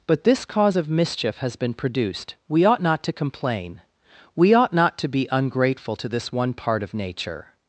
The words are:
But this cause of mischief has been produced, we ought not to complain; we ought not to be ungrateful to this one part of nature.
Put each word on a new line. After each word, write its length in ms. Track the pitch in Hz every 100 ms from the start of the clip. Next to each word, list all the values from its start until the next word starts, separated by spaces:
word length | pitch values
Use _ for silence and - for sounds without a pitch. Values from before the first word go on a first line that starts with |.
| -
But 160 | 160
this 220 | 220 262
cause 320 | - 214 208
of 140 | 180 151
mischief 480 | 160 170 - 110 -
has 180 | 131
been 180 | - 123
produced, 640 | 117 135 123 107 87 - - _
we 180 | 156
ought 180 | 190 240
not 200 | 170 156
to 80 | -
complain; 680 | - 143 - 135 110 87 85 _ _ _ - _
we 180 | - 185
ought 200 | 226 247
not 260 | 170 170 -
to 100 | 147
be 180 | 135 131
ungrateful 680 | 131 135 131 131 131 -
to 140 | 107 120
this 240 | 117 -
one 200 | 123 127
part 300 | 120 - 110
of 120 | 101
nature. 600 | 107 95 90 - 76 - _